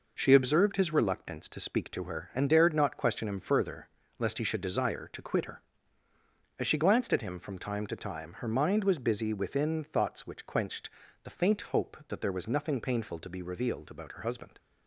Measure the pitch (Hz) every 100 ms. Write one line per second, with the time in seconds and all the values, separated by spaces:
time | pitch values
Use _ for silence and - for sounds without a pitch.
0 | _ - - 135 127 156 202 196 175 156
1 | 101 92 - 78 - - - 113 - -
2 | 90 85 92 127 139 160 165 151 147 -
3 | 120 - 110 98 - 139 87 78 - _
4 | _ _ 113 - 117 104 92 95 90 82
5 | 90 - - 185 - - _ _ _ _
6 | _ _ _ _ _ - 127 151 160 233
7 | - 165 101 90 - 95 - 104 104 107
8 | 104 80 80 - 113 117 156 214 196 160
9 | 117 107 110 101 98 135 151 160 147 120
10 | 101 - - 80 - 127 101 - - -
11 | - _ - - 185 208 - 120 92 -
12 | - 101 - 92 98 139 - 135 - 120
13 | 107 85 87 92 90 90 123 76 76 76
14 | 78 - 113 123 - - _ _